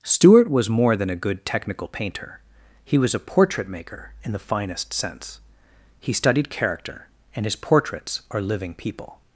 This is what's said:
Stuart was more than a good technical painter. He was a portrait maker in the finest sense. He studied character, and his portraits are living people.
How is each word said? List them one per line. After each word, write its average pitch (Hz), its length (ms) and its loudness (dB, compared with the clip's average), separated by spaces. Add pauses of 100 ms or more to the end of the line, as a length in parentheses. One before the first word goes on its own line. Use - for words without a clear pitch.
Stuart 226 460 8
was 127 180 2
more 117 280 4
than 98 160 -2
a 90 40 -2
good 95 300 -6
technical 101 420 -6
painter. - 520 -10 (440)
He - 140 0
was 127 160 2
a 107 60 -2
portrait 185 480 0
maker - 460 -14 (100)
in 123 80 -6
the 98 80 -4
finest 104 540 -6
sense. - 460 -10 (600)
He - 120 -6
studied 139 380 0
character, - 580 -6 (280)
and 107 100 -4
his 107 100 -4
portraits - 680 0 (100)
are 110 100 -2
living 95 320 -4
people. - 460 -12 (160)